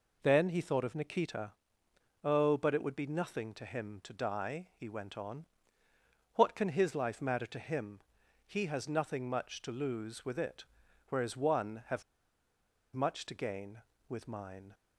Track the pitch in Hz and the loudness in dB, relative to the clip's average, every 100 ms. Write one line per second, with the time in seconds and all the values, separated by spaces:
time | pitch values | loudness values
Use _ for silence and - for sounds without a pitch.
0 | _ _ 139 143 180 170 - 135 120 151 | _ _ 6 8 6 0 2 0 2 -4
1 | 147 - 165 113 107 _ _ _ _ _ | -2 -2 -2 -4 -8 _ _ _ _ _
2 | _ _ 147 147 147 147 151 147 143 135 | _ _ 2 6 6 4 4 2 -2 -4
3 | 143 156 175 - 110 104 123 123 104 101 | -2 -2 -2 -4 -6 -8 -6 -6 -6 -10
4 | - 104 117 101 98 151 180 _ 117 107 | -14 -4 -2 0 -2 -4 -10 _ -8 -6
5 | 101 - 101 131 165 _ _ _ _ _ | -8 -8 -8 -8 -14 _ _ _ _ _
6 | _ _ _ - 233 - 196 147 185 151 | _ _ _ 6 6 6 0 4 2 2
7 | 120 - 135 123 117 123 - 147 104 101 | -2 0 0 0 -2 -8 -4 -4 -4 -12
8 | _ _ _ _ _ 202 185 143 147 151 | _ _ _ _ _ -4 -2 -2 0 -2
9 | 147 139 123 127 - - - 120 143 117 | 0 -4 -2 -2 -4 -10 -8 -4 -2 -2
10 | 110 117 131 123 151 - - _ _ _ | -6 -8 -6 -4 -4 -6 -20 _ _ _
11 | _ 135 120 131 147 147 104 110 - 127 | _ 0 0 2 4 4 0 -8 -6 -6
12 | - _ _ _ _ _ _ _ _ 127 | -6 _ _ _ _ _ _ _ _ 0
13 | 139 - - 117 123 98 101 110 _ _ | 0 0 -10 -4 -4 -4 -10 -16 _ _
14 | _ 117 - 107 95 95 98 - _ | _ -8 -6 -8 -8 -12 -16 -20 _